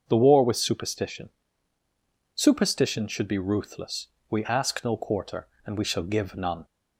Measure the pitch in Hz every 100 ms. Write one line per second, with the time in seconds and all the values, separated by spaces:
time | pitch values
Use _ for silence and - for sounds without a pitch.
0 | _ 117 131 143 120 113 - - - -
1 | - - - _ _ _ _ _ _ _
2 | _ _ _ - - - 196 - 135 -
3 | 104 - 104 101 92 104 - - 87 -
4 | - _ _ 110 107 123 135 - 120 107
5 | - 101 - 90 - _ - 104 104 -
6 | 85 107 95 - 90 85 82 _ _